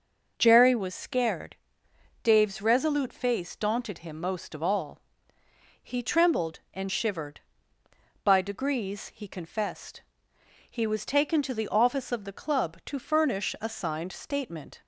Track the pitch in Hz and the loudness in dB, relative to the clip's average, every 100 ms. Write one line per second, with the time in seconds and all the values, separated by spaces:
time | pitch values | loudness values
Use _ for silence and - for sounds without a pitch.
0 | _ _ _ _ 233 226 254 240 185 - | _ _ _ _ 6 8 8 4 -2 -8
1 | - 254 240 170 160 - _ _ _ _ | -4 -2 0 -2 -8 -18 _ _ _ _
2 | _ _ - 220 214 190 208 247 302 285 | _ _ 4 4 4 0 2 2 2 0
3 | 262 - 247 226 170 - 208 233 247 170 | -2 -2 0 0 -4 -4 -2 -2 -4 -8
4 | 165 156 175 185 - 147 165 202 147 143 | -10 -6 -4 -4 -8 -4 0 0 -2 -12
5 | _ _ _ _ _ _ _ _ - 247 | _ _ _ _ _ _ _ _ -6 -6
6 | 240 330 349 247 165 - _ 190 190 - | -2 2 4 4 -2 -6 _ -6 -4 -2
7 | 220 185 147 - _ _ _ _ _ _ | -2 -4 -8 -10 _ _ _ _ _ _
8 | _ _ - 190 185 202 277 269 190 202 | _ _ 4 4 2 -4 -2 -2 -2 -6
9 | - _ 202 190 160 - 202 156 - - | -12 _ -10 -8 -6 -4 -4 -6 -16 -18
10 | _ _ _ _ _ - _ - 220 214 | _ _ _ _ _ -20 _ -2 0 -2
11 | - 285 294 311 277 220 214 214 247 277 | 0 0 2 0 0 -4 0 2 4 2
12 | - 233 196 - - 277 165 - - 277 | -4 -6 -6 -10 -2 0 0 -6 -8 -8
13 | - 311 302 196 - - 226 - 170 156 | 0 2 2 0 -4 -6 -8 -4 -4 -4
14 | 175 - - 285 269 165 127 - | -6 -8 -6 -4 -4 -8 -10 -16